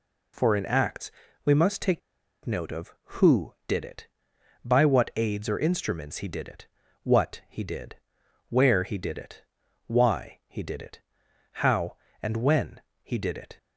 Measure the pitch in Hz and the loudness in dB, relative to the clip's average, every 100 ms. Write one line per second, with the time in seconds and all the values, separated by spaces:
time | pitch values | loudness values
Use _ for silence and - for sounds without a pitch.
0 | _ _ _ - 120 104 95 135 110 - | _ _ _ -2 2 2 0 -2 -2 -6
1 | - - _ _ - 147 185 - - 170 | -16 -18 _ _ 2 4 4 0 -2 -2
2 | _ _ _ _ 131 98 82 80 98 _ | _ _ _ _ -6 -4 -4 -8 -10 _
3 | _ - 185 117 76 _ - 92 - - | _ 4 6 6 0 _ -4 -4 -4 -16
4 | - _ _ _ _ _ 120 127 151 131 | -20 _ _ _ _ _ 0 4 6 4
5 | 117 - 113 104 107 104 165 180 - 85 | 2 -2 -2 -2 -2 -2 0 -2 -4 -6
6 | 73 - 98 80 73 - - _ _ _ | -6 -8 -6 -6 -10 -14 -20 _ _ _
7 | 127 120 85 - _ - 92 78 62 - | 2 2 2 -8 _ -10 -8 -8 -10 -18
8 | _ _ _ _ _ 120 135 98 92 101 | _ _ _ _ _ 2 4 4 0 -4
9 | 87 78 - - _ _ _ _ - 117 | -4 -6 -10 -20 _ _ _ _ -2 2
10 | 123 76 50 - _ - 82 73 50 - | 4 2 -6 -20 _ -10 -8 -8 -10 -18
11 | _ _ _ _ _ - 139 104 87 - | _ _ _ _ _ -2 0 0 -4 -10
12 | _ _ 110 113 127 156 78 - _ _ | _ _ -6 -2 0 0 -2 -12 _ _
13 | _ 117 95 80 - - _ | _ -4 -4 -6 -12 -20 _